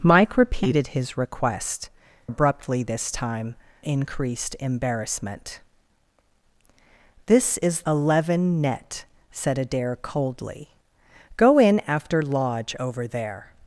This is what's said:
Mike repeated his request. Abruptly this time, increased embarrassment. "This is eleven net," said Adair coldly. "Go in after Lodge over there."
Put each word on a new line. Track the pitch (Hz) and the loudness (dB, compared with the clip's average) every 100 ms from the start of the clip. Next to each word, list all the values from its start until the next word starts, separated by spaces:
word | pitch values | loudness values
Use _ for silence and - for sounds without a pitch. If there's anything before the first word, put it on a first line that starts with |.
Mike | 170 175 214 | 8 6 6
repeated | - 240 - - 151 131 | 4 2 2 2 2 0
his | 135 123 | -4 -4
request. | - 127 - 123 90 - - - _ _ _ | -4 -6 -2 -4 -2 -8 -10 -12 _ _ _
Abruptly | - 120 147 - - 127 | -12 0 0 0 -4 -4
this | 117 117 - | -2 -6 -6
time, | - 120 113 113 113 _ _ | -6 -6 -6 -8 -12 _ _
increased | 151 139 143 - 131 120 - - | -4 -2 -2 -4 -4 -4 -10 -8
embarrassment. | 135 123 127 117 107 - 101 101 - - _ _ _ _ _ _ _ _ _ _ _ _ _ _ _ _ - | -6 -2 -2 -4 -6 -8 -8 -12 -14 -18 _ _ _ _ _ _ _ _ _ _ _ _ _ _ _ _ 4
"This | 233 - - | 4 4 -2
is | 175 165 - | -2 -2 0
eleven | 151 147 156 160 175 180 170 | 0 2 2 2 0 2 2
net," | 143 117 _ - - _ _ | 0 -2 _ -16 -16 _ _
said | - 147 135 | -6 -4 -2
Adair | 131 131 123 123 | -2 -2 -4 -6
coldly. | - 147 131 123 107 - - _ _ _ _ - _ - | -6 -4 -4 -6 -12 -14 -18 _ _ _ _ -20 _ 4
"Go | 233 294 | 6 8
in | 214 208 | 6 4
after | - 147 - 160 | 0 -4 0 -2
Lodge | 147 139 131 117 113 - | 0 0 0 -4 -6 -6
over | 127 123 120 | -6 -6 -6
there." | 117 107 95 - _ | -6 -6 -10 -18 _